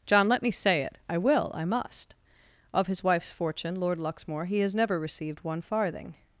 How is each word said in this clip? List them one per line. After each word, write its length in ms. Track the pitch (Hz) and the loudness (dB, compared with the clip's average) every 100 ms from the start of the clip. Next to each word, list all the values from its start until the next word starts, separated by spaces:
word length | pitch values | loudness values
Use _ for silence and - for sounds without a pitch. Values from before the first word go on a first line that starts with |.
| - | 6
(John, 200 | 208 202 | 4 6
let 140 | 247 | 4
me 80 | 240 | 2
say 340 | - 202 165 | 2 2 2
it! 140 | - - - | -2 -8 -4
I 120 | 170 | 0
will, 320 | 220 294 - | 4 4 2
I 100 | - | -4
must!) 520 | 165 233 - - - - _ _ _ _ _ | -2 -2 -4 -10 -12 -16 _ _ _ _ _
of 140 | - 185 | 0 0
his 160 | 190 | 0
wife's 280 | 185 175 - | 2 2 0
fortune, 480 | - 165 - 170 185 | -4 -4 -2 -6 -2
Lord 200 | 180 170 | -2 0
Luxmore, 460 | 156 - - 151 | -4 -6 -8 -6
he 120 | 175 202 | -2 0
has 140 | 202 | 2
never 260 | 208 226 175 | 2 0 0
received 440 | 156 - 156 151 | -2 -6 -6 -6
one 180 | 165 165 | -6 -6
farthing. 540 | - 220 196 73 - 156 _ _ | -4 -2 -2 -4 -14 -18 _ _